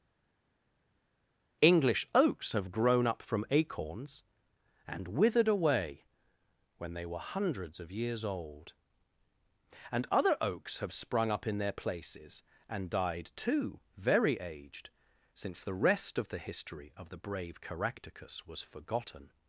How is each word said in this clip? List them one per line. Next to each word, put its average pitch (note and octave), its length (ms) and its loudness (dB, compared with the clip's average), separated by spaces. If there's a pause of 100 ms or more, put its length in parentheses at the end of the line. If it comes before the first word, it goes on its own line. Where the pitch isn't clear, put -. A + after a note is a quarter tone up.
(1600)
English D3+ 520 6
oaks - 400 4
have F#2+ 180 0
grown A#2+ 340 6
up A#2 160 0
from G#2+ 280 0
acorns, B2 720 -2 (640)
and F2+ 200 -6
withered G#3+ 400 4
away, C3+ 580 2 (720)
when E2+ 160 -6
they E2+ 100 -4
were E2+ 300 -6
hundreds A#2 480 -2
of E2+ 100 -10
years A2+ 320 -4
old, D#2+ 480 -6 (1200)
and A#2+ 180 0
other D#4+ 300 4
oaks F#2+ 400 -4
have F#2 140 -4
sprung A2+ 360 0
up G#2+ 160 -2
in G#2 120 -2
their G2+ 160 -2
places, E2 680 -8 (280)
and F#2+ 200 -4
died F2 460 -2
too, A#3 440 -2 (180)
very C#3+ 400 2
aged, D2 520 -10 (440)
since - 280 -8
the G2 120 -4
rest D#3+ 440 2
of A2+ 120 -2
the F2+ 80 -6
history - 580 -10
of F2 140 -14
the F2+ 80 -12
brave F#2 420 -6
Caractacus - 880 -8
was D#2+ 140 -10
forgotten. D#2 680 -6 (180)